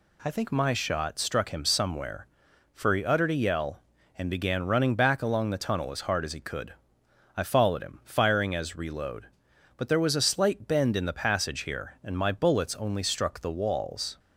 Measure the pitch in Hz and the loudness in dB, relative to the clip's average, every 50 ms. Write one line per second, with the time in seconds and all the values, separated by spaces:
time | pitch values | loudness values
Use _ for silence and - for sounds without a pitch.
0 | _ _ _ _ - 147 - 226 226 - 143 135 139 135 127 - - - 85 78 | _ _ _ _ -6 -4 -2 -2 -2 0 2 2 2 2 2 0 0 -2 -2 -2
1 | 78 78 - - - - - 117 101 - - 80 71 - - - 107 92 82 71 | -2 -4 -4 -4 -4 0 0 0 0 0 -6 -4 0 0 2 2 0 0 -2 -4
2 | 69 58 50 50 - _ _ _ _ _ _ _ _ _ _ - - 107 98 98 | -6 -8 -8 -12 -14 _ _ _ _ _ _ _ _ _ _ 0 2 4 4 4
3 | 82 92 143 160 170 160 160 143 117 98 87 80 76 71 - - _ _ _ _ | 2 2 2 2 2 0 0 0 2 2 2 0 -2 -4 -6 -10 _ _ _ _
4 | _ _ _ - 92 90 92 90 92 92 92 92 87 92 107 123 131 131 117 104 | _ _ _ -4 -2 -2 -2 0 0 0 0 0 0 2 2 2 2 2 2 4
5 | 123 135 135 131 123 117 113 110 110 107 101 98 - - 110 87 71 65 69 - | 4 2 2 0 0 0 0 0 0 0 -2 -2 -2 -2 -2 -2 -2 -4 -6 -6
6 | - - 95 87 80 78 78 78 - - - 80 57 - - _ _ _ _ _ | -2 0 0 0 0 -4 -8 -10 -10 -8 -6 -6 -8 -8 -14 _ _ _ _ _
7 | _ _ _ _ _ _ _ - 90 - - 131 117 98 87 69 50 50 - - | _ _ _ _ _ _ _ -6 -4 2 4 4 4 4 2 -2 -6 -10 -14 -18
8 | _ - - 131 113 107 107 104 101 98 90 85 82 80 - - 85 80 76 76 | _ -4 2 2 4 4 4 2 2 0 -2 -2 -4 -6 -6 -8 -8 -8 -6 -6
9 | 73 67 60 55 - - _ _ _ _ _ _ _ _ _ - 127 - 156 165 | -6 -8 -8 -10 -14 -20 _ _ _ _ _ _ _ _ _ -8 -2 0 2 2
10 | 165 156 143 151 - - - - 196 208 202 - - - 156 147 139 123 104 98 | 2 2 2 2 0 0 2 2 2 2 2 -2 -4 0 2 4 4 4 4 2
11 | 90 87 80 - - 113 104 98 - - 71 - - 80 71 60 - - - _ | 0 0 -4 0 0 0 2 2 0 -4 -4 -6 -6 -6 -6 -6 -8 -12 -16 _
12 | - 113 92 90 95 101 101 - 156 175 151 104 85 - - - 107 104 101 98 | -8 -6 -2 0 0 0 2 4 4 4 4 4 2 -2 -6 -6 -4 -4 -2 -2
13 | 95 - - - 101 82 - - - 87 82 85 101 110 85 64 52 50 50 - | -2 -2 -2 0 -2 -2 -2 -4 -6 -6 -4 -2 -2 -2 0 -2 -4 -6 -6 -8
14 | - - - _ _ _ _ | -8 -8 -10 _ _ _ _